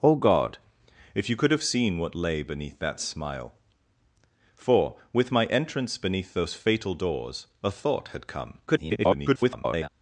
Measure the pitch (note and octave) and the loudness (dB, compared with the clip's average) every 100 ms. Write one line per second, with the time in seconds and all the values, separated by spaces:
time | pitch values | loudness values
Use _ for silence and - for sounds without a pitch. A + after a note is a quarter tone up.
0 | D3+ D3+ A2+ E2 A#1+ - _ _ _ _ | 6 6 6 4 2 -6 _ _ _ _
1 | - G2 G2 A2+ D3 D3+ - B2 A#2 E2+ | -6 -6 -2 0 2 2 0 0 0 0
2 | E2 E2+ E2+ D#2 D2 D2 D2 - D#2+ - | -4 -2 -2 -2 -4 -8 -8 -6 -6 -6
3 | - D#2+ D2 C2+ A#1+ _ _ _ _ _ | -10 -8 -8 -8 -12 _ _ _ _ _
4 | _ _ _ _ _ _ - A2+ C#2+ - | _ _ _ _ _ _ 4 4 4 -4
5 | _ A#2+ B2 B2 A#2 B2 D#3 - B2 - | _ -2 2 2 2 0 0 -6 -6 -4
6 | F#2+ F#2+ F#2 F#2 E2+ - A2+ A2 G2 E2 | -2 -2 -2 -2 -2 0 0 0 -2 -2
7 | F2+ C#2 A#1+ - - _ G2+ - D3 C3 | -2 -2 -6 -12 -16 _ -4 -2 -2 -2
8 | - - - - B1 - - D#3 D#2+ - | -4 -12 -10 -10 -10 -14 -2 -2 0 0
9 | - C#2+ C#2+ C3+ B2 - B1 D#2+ D#2 _ | 2 2 2 2 2 0 -2 -2 -4 _